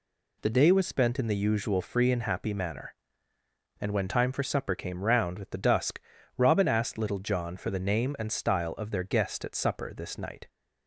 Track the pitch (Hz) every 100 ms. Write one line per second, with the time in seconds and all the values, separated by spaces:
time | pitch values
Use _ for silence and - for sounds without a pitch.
0 | _ _ _ _ 113 120 156 190 180 -
1 | 120 120 113 101 104 107 107 95 - 120
2 | 123 123 113 92 110 101 87 73 - _
3 | _ _ _ _ _ _ _ _ 104 101
4 | 92 120 127 131 123 139 - 92 90 90
5 | 101 120 90 90 101 98 123 104 - -
6 | _ - _ - 127 175 170 113 113 -
7 | 107 101 98 95 85 90 - 95 95 107
8 | 131 143 107 - - 92 85 - 104 101
9 | 90 113 98 - - - 120 - - -
10 | 85 - 92 - - _ _ _